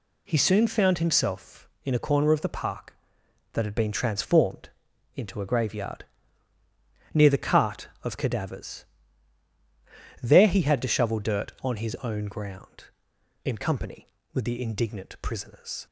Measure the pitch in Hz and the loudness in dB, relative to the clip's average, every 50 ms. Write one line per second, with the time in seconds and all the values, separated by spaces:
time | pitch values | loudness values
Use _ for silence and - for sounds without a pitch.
0 | _ _ _ _ _ - - 147 - - 185 208 233 226 - - 196 185 180 - | _ _ _ _ _ -2 0 0 2 4 4 4 4 2 2 2 2 2 2 2
1 | 165 170 - - - 104 92 - - - - - - _ _ _ _ 139 127 120 | 0 0 0 0 0 0 -2 -4 -12 -20 -20 -20 -20 _ _ _ _ -2 -2 -2
2 | - - 147 143 147 151 156 151 - - - - - 104 98 - - - _ _ | 0 2 2 2 4 4 2 2 0 -6 -4 -4 -4 -6 -6 -6 -14 -20 _ _
3 | _ _ _ _ _ _ _ _ _ _ _ - 107 104 104 - 110 107 104 - | _ _ _ _ _ _ _ _ _ _ _ -2 -2 -2 0 0 -2 0 -2 -2
4 | - 113 104 - - - 170 165 120 92 - - - - _ _ _ _ _ _ | -2 -2 -2 -4 -2 4 4 4 4 4 -2 -10 -20 -20 _ _ _ _ _ _
5 | _ _ _ - 117 98 - 107 98 98 123 117 117 107 107 104 98 - - - | _ _ _ -10 -10 -8 -6 -8 -4 0 0 0 0 -2 -4 -6 -8 -8 -10 -12
6 | - _ _ _ _ _ _ _ _ _ _ _ _ _ _ _ _ _ _ _ | -16 _ _ _ _ _ _ _ _ _ _ _ _ _ _ _ _ _ _ _
7 | _ _ - 151 151 143 131 - - - - 160 117 107 - - - - - _ | _ _ 4 6 6 6 6 2 -2 2 2 2 2 2 -4 -10 -16 -20 -20 _
8 | - 123 - - - 123 120 107 95 95 98 - - - - - - _ _ _ | -8 -8 -4 -2 -2 -2 -2 -2 -4 -6 -10 -12 -12 -14 -16 -16 -20 _ _ _
9 | _ _ _ _ _ _ _ _ _ _ _ _ _ _ _ _ _ _ - - | _ _ _ _ _ _ _ _ _ _ _ _ _ _ _ _ _ _ -20 -20
10 | - - - - 131 117 139 175 208 196 170 202 139 143 151 120 131 117 - - | -20 -20 -14 -10 2 6 8 8 8 8 4 2 4 2 2 2 0 -2 0 0
11 | 127 107 113 110 101 113 104 101 - - - _ - 131 120 104 117 110 107 - | 2 0 0 -2 0 -2 -2 -2 -2 -6 -12 _ -4 -4 -4 -2 -4 -6 -6 -6
12 | - 117 107 104 104 101 - 110 104 101 95 92 - _ _ - - - _ _ | -6 -6 -4 -4 -6 -6 -6 -8 -8 -8 -10 -12 -16 _ _ -20 -20 -20 _ _
13 | _ _ _ _ _ _ _ _ _ 139 120 104 - - 147 - - 98 - - | _ _ _ _ _ _ _ _ _ -6 -6 -4 -2 -2 -2 -2 -4 -8 -8 -16
14 | - _ _ _ _ _ _ 135 107 120 120 117 127 113 110 98 117 104 110 101 | -18 _ _ _ _ _ _ -4 -2 -2 -4 -2 -4 -4 -2 -2 -2 -2 -2 -10
15 | - _ - - - - 120 104 - - - - _ - - - - _ | -10 _ -14 -8 -6 -6 -6 -6 -10 -14 -18 -18 _ -12 -12 -12 -12 _